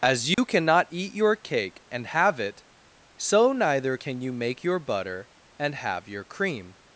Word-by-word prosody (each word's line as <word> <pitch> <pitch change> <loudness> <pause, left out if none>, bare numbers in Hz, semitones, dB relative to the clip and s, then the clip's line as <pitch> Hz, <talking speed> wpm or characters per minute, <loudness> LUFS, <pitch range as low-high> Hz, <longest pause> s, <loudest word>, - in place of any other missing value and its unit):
As 125 +3 +4
you 245 +7 +4
cannot 170 -4 +4
eat 185 +4 -6
your 215 +1 +4
cake 480 - -4
and - - -7
have - - +3
it, - - -6 0.5
so 230 +6 +5
neither 135 - +1
can 130 -1 -7
you 130 0 -5
make 120 +2 -4
your 180 +1 0
butter 95 - -6 0.3
and 145 0 -2
have 95 -9 -5
your 100 0 -10
cream. 115 - -5
145 Hz, 175 wpm, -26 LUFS, 120-195 Hz, 0.5 s, so